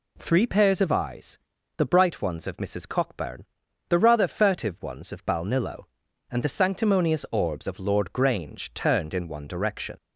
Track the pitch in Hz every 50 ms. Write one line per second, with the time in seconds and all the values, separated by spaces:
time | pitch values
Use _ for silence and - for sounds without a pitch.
0 | _ _ _ - - - 165 180 226 240 - 202 208 196 196 - 196 147 139 95
1 | 80 67 62 - - - - _ _ _ _ _ _ _ _ - 147 - - 180
2 | 185 180 - - 110 92 85 82 - 98 87 - 101 - - 90 - - - 180
3 | 165 - - - 80 62 64 - - _ _ _ _ _ _ _ _ _ 175 175
4 | 202 233 233 220 202 156 - - 214 196 185 - - 104 87 _ - 71 64 67
5 | 85 - 104 90 _ - 90 82 87 98 123 131 107 78 - - - _ _ _
6 | _ _ _ _ _ _ 123 123 123 147 - - 190 190 190 - 226 208 196 190
7 | 175 165 160 151 - - - 107 92 80 76 73 - 101 87 - 95 101 101 104
8 | 98 - _ - 131 135 120 92 78 73 - 107 - - _ - - 156 131 101
9 | 78 78 92 92 87 80 76 73 73 67 92 87 98 107 - - - - - -
10 | _ _ _